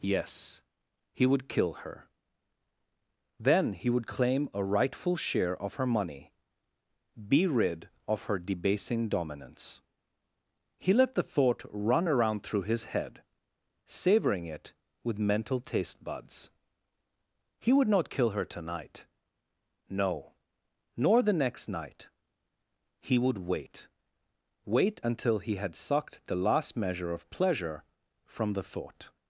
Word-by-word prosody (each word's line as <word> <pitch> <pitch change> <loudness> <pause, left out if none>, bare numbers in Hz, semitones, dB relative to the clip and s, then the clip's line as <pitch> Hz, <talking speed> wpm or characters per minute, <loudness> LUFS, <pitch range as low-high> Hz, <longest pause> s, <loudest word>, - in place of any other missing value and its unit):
Yes, 100 0 -1 0.5
he 130 - +4
would 135 0 +2
kill - - +1
her. - - -12 1.3
Then - - +4
he 100 +6 -2
would 120 -1 +1
claim 130 +3 +1
a 100 - -1
rightful 130 - +1
share 90 - +1
of 100 +2 -7
her 130 - -1
money, 100 - -2 0.8
be 135 - +3
rid 110 - 0 0.2
of 110 -2 -1
her 100 -3 -1
debasing 100 +5 -1
dominance. 75 -7 -4 1.0
He 190 - +4
let 260 +3 +5
the - - +2
thought 130 -4 +2
run 120 - +2
around 115 -8 +2
through 105 -3 -1
his 115 +3 0
head, - - -5 0.6
savoring 180 - +3
it 75 -2 -11 0.3
with 115 -3 -2
mental 105 +5 +1
taste 125 - -4
buds. - - -7 1.1
He 245 - +4
would 275 -4 +6
not 195 -5 +3
kill 120 -4 +2
her 105 - -2
tonight. 85 -1 -8 0.8
No, 95 -2 -2 0.6
nor 220 - +5
the 210 -1 +4
next 135 -7 0
night. - - -8 0.9
He 125 - +2
would 125 -4 +1
wait, 90 0 -5 0.8
wait 130 - +2
until 120 -2 +1
he 105 0 -3
had 95 -5 -5
sucked - - 0
the - - -2
last 105 +13 +2
measure 90 -5 -2
of 85 0 -7
pleasure 90 - -1 0.4
from 105 -2 -3
the 95 -1 -3
thought. - - -11
110 Hz, 130 wpm, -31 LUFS, 95-130 Hz, 1.3 s, would